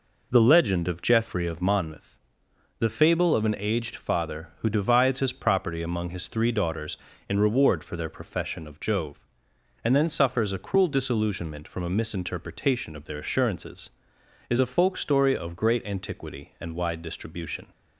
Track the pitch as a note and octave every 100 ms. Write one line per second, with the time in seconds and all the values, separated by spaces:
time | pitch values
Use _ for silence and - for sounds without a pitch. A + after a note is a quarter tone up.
0 | _ _ _ B2 A2+ E3+ B2 F2+ E2+ E2
1 | - A#2 A2+ F#2 E2+ E2 F#2 G2+ D#2+ D#2
2 | - _ _ _ _ _ _ _ A2+ -
3 | D#3 E3 F3 B2+ G#2+ G#2 G#2 A2+ A#2+ -
4 | - F2+ D#2+ D#2 D#2+ - A2 G#2 G2+ A#2+
5 | C3 C3 C3+ - - F#2+ - E2 E2 F2
6 | F2 F2 - A2+ A#2 A2 E2+ D#2+ D2+ -
7 | - - - G2+ G#2 A#2+ C3+ F2 - E2+
8 | E2 - - F2+ D#2+ - D2+ D2 - G2+
9 | D2+ C#2+ _ _ _ _ _ _ A#2 C3+
10 | D3+ - C3+ - G#2 F#2+ - G3 F3+ C3+
11 | - A2+ G#2+ G2 E2 D2 D#2 - F2 G2
12 | A2 F#2+ F2+ F2 - - C#3 B2 - D#2
13 | - D2 - - A#2+ F#2 - - - _
14 | _ _ _ _ _ A#2+ B2+ - F#3 F#3
15 | - C#3 C#3 B2+ E2+ E2+ A2 A#2+ G#2 G2
16 | - F2+ D#2+ C#2+ D2 _ E2 E2 F2 E2
17 | D#2+ - E2 E2+ E2 - - _ _